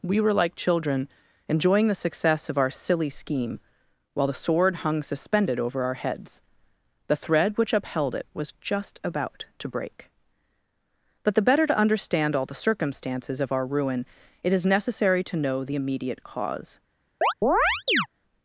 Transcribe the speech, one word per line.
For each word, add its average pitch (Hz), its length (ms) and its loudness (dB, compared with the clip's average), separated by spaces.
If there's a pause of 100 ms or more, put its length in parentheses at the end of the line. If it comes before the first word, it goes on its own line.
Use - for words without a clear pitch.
We 196 160 0
were 214 140 2
like 180 220 2
children 151 520 0 (400)
enjoying 180 400 4
the 208 80 2
success - 540 0
of 139 80 -2
our 131 140 2
silly 165 380 0
scheme, 131 500 -4 (540)
while 139 140 0
the 139 80 -2
sword 175 420 2
hung 156 260 -2
suspended 143 580 0
over 123 240 -2
our 127 120 -2
heads. - 460 -8 (680)
The 147 80 4
thread 165 420 2
which 226 160 0
upheld 151 400 -2
it - 200 -6
was 147 280 -6
just - 420 -6
about 156 420 -6 (120)
to - 100 -10
break; - 420 -8 (1120)
but 202 140 0
the 208 80 4
better 294 220 4
to - 120 0
understand 180 560 2
all 135 120 0
the - 160 -12
circumstances 139 800 -4
of 135 100 -2
our 131 140 0
ruin, 131 400 -2 (360)
it 185 120 2
is 180 120 0
necessary 196 560 2
to - 140 -6
know 135 300 0
the 143 100 -4
immediate 135 480 -4
cause. - 560 -6 (1700)